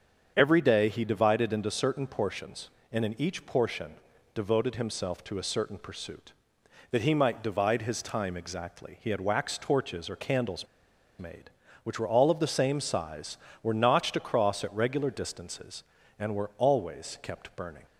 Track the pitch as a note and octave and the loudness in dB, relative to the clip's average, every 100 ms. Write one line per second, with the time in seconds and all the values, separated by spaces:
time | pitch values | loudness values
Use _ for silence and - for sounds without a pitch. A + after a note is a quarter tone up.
0 | _ _ _ - C#3 E3 C3+ G#2+ G#2+ A#2+ | _ _ _ 4 6 6 8 6 4 0
1 | A2 G2+ G#2+ G#2+ A2+ G#2+ G2+ - C3+ C#3 | -2 4 4 4 0 0 -2 -2 -2 -2
2 | C3+ - G2 - - - - _ _ A2+ | -6 -4 -4 -4 -12 -14 -18 _ _ -2
3 | A2 A2 D#3 - - C#3 A2+ - D#2 D#2+ | -2 -2 -4 -4 -2 0 0 -2 -10 -14
4 | _ _ _ - G2+ A2+ B2 A2 A2+ - | _ _ _ -8 2 2 2 -2 -6 -4
5 | F#2+ F2+ - G2 - A#2 G#2+ G2+ - - | -6 -6 -6 -6 -4 -4 -4 -8 -12 -12
6 | - - - _ _ _ _ - - B2 | -12 -14 -18 _ _ _ _ -20 -4 0
7 | B2+ D3+ C3 A2+ A2 G2 G2+ A#2 A2 A2+ | 2 4 2 2 -4 0 2 2 -2 -6
8 | - A2+ G2 F2 E2+ F2+ F2 - - - | -4 -4 -4 -6 -8 -10 -10 -12 -18 -8
9 | A2+ G2 G2 A2 - - - C#3 - E2+ | -4 -2 0 0 -2 -8 0 0 0 -8
10 | E2+ F#2 - C3 A2+ E2+ - _ _ _ | -8 -8 0 0 0 -6 -12 _ _ _
11 | _ - F2 E2 - _ _ - A#2 A2+ | _ -16 -14 -14 -20 _ _ -12 -10 -6
12 | G#2+ A2+ D3 E3 D#3 - C3 C#3+ - F#2+ | 2 6 6 4 0 2 2 0 -2 -2
13 | D#2+ D#2 - - - - A2 A2 A#2+ D#3 | -2 -10 -12 -14 -18 -6 -2 4 6 6
14 | - E3 - B2 G2+ - - G2+ B2 C#3 | 2 -4 0 4 4 2 -6 0 0 0
15 | C#3 A2 F2+ - A2 - - - _ _ | -2 -4 -8 -8 -12 -12 -12 -16 _ _
16 | _ - G#2 G2+ G2+ - C3 C3+ E2+ D#2+ | _ -6 -4 -2 -4 2 4 4 0 -10
17 | - - - E2+ - - F2 C#2+ - | -12 -10 -10 -10 -10 -10 -10 -10 -20